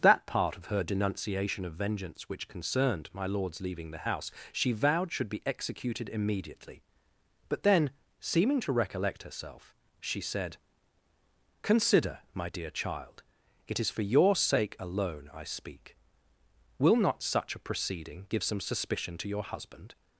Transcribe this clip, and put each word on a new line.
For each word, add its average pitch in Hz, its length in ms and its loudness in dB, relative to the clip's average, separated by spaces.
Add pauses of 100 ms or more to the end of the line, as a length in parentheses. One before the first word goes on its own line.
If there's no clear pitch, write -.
"That - 240 8
part 90 320 0
of 90 80 -16
her 101 180 0
denunciation 98 800 0
of 85 120 -6
vengeance 98 520 -4
which 95 200 -8
concerned 98 640 -2
my 95 140 -4
lord's 95 340 -2
leaving 82 300 -6
the 80 180 -6
house 87 240 -4 (220)
she - 180 0
vowed 151 400 2
should - 160 -4
be 104 180 -4
executed - 640 -4
immediately; 95 760 -4 (680)
but - 140 -2
then, 170 260 6 (280)
seeming 233 440 2
to - 100 -2
recollect 101 520 0
herself, - 520 -12 (240)
she - 220 -6
said, 92 340 -4 (1040)
'Consider, 180 600 4 (120)
my 87 140 -2
dear 82 240 -6
child, 73 540 -6 (420)
it 110 140 -4
is 113 100 0
for 110 140 -2
your 151 320 6
sake - 420 2
alone 87 560 -4
I 78 80 -10
speak; - 540 -12 (800)
will 165 180 6
not 190 280 2
such - 320 -2
a - 40 -12
proceeding 90 720 -6
give 110 140 0
some 104 180 -2
suspicion - 560 -4
to 101 140 -8
your 101 140 -4
husband? - 500 -10 (260)